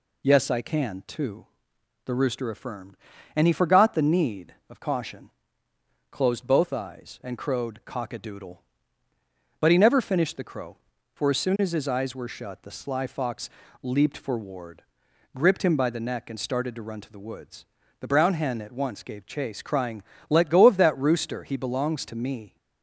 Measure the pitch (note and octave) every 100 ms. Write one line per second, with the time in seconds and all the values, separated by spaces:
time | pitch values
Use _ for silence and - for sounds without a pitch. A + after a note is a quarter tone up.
0 | _ _ C3+ C#3 - B2 - D#3 B2+ F#2+
1 | - - C3 G2+ - _ _ _ _ _
2 | - B2+ C3+ - B2 G#2 B2 G2+ F#2+ -
3 | - - - - E3 D#3 E3+ F3+ G#3+ -
4 | D3 F3 C#3 G2+ E2+ _ _ G#2+ - C3
5 | A2+ G#2 G#2 _ _ _ _ _ _ _
6 | _ - C3 A#2+ A#2+ C#3 F3 B2 F#2+ E2+
7 | - - B2+ B2 - B2+ A#2 G#2+ - B2
8 | A#2 A2+ G#2+ G2+ F#2+ F2 _ _ _ _
9 | _ _ _ _ _ _ D#3+ F3 G#3+ C4+
10 | - F3+ E3 - B2 A2 E2+ F#2+ _ _
11 | _ _ C#3+ C#3 F#3+ G3 F#3+ E3 C#3 B2+
12 | C3+ B2+ A#2+ - A2 F#2+ G2 - - C3
13 | C3 - B2 A#2+ - - - _ B2+ C3+
14 | D3 - - A#2+ G2 F#2 E2+ E2+ _ _
15 | _ _ _ C3 E3 F#3+ F#3 D3+ B2+ A#2
16 | A#2 B2 - A2 - B2 B2 A2+ A2 G#2+
17 | - G#2 G#2+ G2 D2 - _ _ _ _
18 | A#2 C#3+ F3 D#3+ D3 A#2 G#2+ A#2+ C#3 G#2+
19 | - G#2 - - B2+ G#2 - C#3+ B2 A2
20 | - - _ D#3 D#3+ E3+ A3+ F#3+ E3+ C3+
21 | C#3+ E3 - G#2+ E2 C3 B2+ B2+ D3 D#3
22 | - A2+ B2+ B2+ G#2+ _ _ _